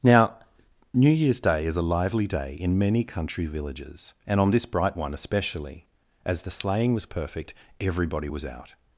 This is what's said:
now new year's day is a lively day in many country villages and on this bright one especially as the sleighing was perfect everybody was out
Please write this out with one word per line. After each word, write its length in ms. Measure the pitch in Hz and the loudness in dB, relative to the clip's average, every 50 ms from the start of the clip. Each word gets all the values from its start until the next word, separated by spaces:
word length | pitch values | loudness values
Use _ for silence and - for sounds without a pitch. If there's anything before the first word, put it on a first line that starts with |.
| - | 8
now 340 | 123 120 117 113 - - - - _ _ _ _ _ _ _ _ _ - | 8 8 8 8 6 0 -12 -20 _ _ _ _ _ _ _ _ _ 2
new 160 | 123 131 147 | 4 6 6
year's 280 | 156 160 156 139 117 - | 6 4 4 2 2 2
day 280 | - 92 80 78 78 | 2 2 2 2 0
is 100 | 82 82 | 0 0
a 60 | 87 85 | 0 0
lively 420 | 85 85 87 90 95 113 113 104 | 2 2 2 0 0 0 -2 -2
day 300 | 95 - 76 69 67 71 | -2 -2 -4 -4 -6 -8
in 240 | 82 90 90 92 95 | -4 -2 0 2 2
many 240 | 101 101 110 117 110 | 2 2 2 0 -2
country 420 | - - 98 80 76 - - 87 | -2 -6 -6 -6 -6 -4 -6 -6
villages 720 | 78 76 76 73 71 69 69 69 71 76 - - - _ _ _ | -4 -4 -6 -6 -6 -8 -10 -14 -16 -16 -18 -18 -20 _ _ _
and 140 | - 101 98 | -2 0 2
on 100 | 98 98 | 4 4
this 160 | 104 120 - | 2 2 0
bright 320 | - - 90 90 95 - | 0 -2 0 0 0 -2
one 160 | 87 78 71 71 | -4 -6 -6 -6
especially 720 | - - - 104 101 95 - - 85 73 71 69 80 _ _ _ _ _ _ _ _ _ | -8 -6 -2 -2 -2 -2 -2 -6 -8 -10 -10 -14 -18 _ _ _ _ _ _ _ _ _
as 160 | - 92 - | -4 -4 -4
the 80 | - 92 | -4 -6
sleighing 460 | - - - 98 98 107 117 123 120 | -6 -4 -2 -2 0 0 0 0 0
was 100 | 107 - | -2 -4
perfect 480 | - - 87 76 69 - 82 73 - - - - _ - _ | -6 -6 -8 -6 -6 -8 -10 -10 -10 -16 -20 -20 _ -12 _
everybody 480 | 98 95 82 90 87 78 80 76 76 | -4 -2 0 0 -2 -2 -2 -4 -4
was 200 | 71 67 73 71 | -6 -8 -8 -8
out 300 | 65 60 60 - - - _ _ _ _ | -10 -12 -14 -16 -20 -20 _ _ _ _